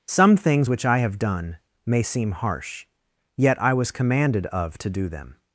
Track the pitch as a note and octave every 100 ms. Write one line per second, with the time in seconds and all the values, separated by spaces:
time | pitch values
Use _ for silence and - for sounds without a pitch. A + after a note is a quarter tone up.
0 | - - G3 G3+ D#3+ C#3+ B2+ B2 B2+ B2
1 | A#2 G2+ G#2+ F#2 E2+ E2 _ _ - A#2+
2 | A2 B2+ G#2+ F#2 A2+ C#2+ - - - _
3 | _ _ _ - C3+ B2+ B2 B2+ A#2+ -
4 | B2 C3 D3 A2 E2+ F#2 E2 - G#2 F#2+
5 | F#2+ D#2 B1+ - _